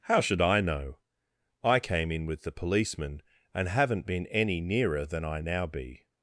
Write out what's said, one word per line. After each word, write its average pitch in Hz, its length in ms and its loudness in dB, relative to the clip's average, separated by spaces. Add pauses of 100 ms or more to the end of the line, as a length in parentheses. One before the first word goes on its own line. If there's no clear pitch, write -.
"How - 140 4
should 92 220 2
I 95 200 6
know? 71 360 -2 (640)
I 123 160 6
came 82 320 0
in 80 140 -2
with 80 160 -6
the 82 100 -8
policeman 85 720 -2 (320)
and 92 140 -2
haven't 113 400 0
been 90 200 -2
any 107 320 0
nearer 85 460 0
than 80 180 -4
I 78 180 -4
now 85 280 -2
be. 65 400 -10 (160)